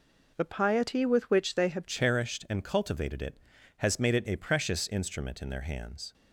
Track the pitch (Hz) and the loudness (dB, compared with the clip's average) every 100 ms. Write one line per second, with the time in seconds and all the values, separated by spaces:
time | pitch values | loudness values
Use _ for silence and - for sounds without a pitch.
0 | _ _ _ - 165 - 202 220 240 254 | _ _ _ -6 -6 0 2 2 0 0
1 | 254 240 - 190 - - 180 175 - - | 4 2 6 4 4 0 0 0 -8 0
2 | 123 120 117 - - 101 - 202 202 76 | 2 2 0 -6 -2 -4 0 -2 0 -2
3 | 71 69 65 - - - - _ 107 - | -2 -2 -6 -8 -20 -20 -20 _ 0 2
4 | 120 120 110 92 - 156 - 87 - 101 | 2 2 0 -4 0 0 0 -2 -2 -2
5 | 90 - 67 65 67 65 71 67 58 64 | -2 -4 -6 -6 -6 -6 -4 -6 -8 -12
6 | - _ _ | -16 _ _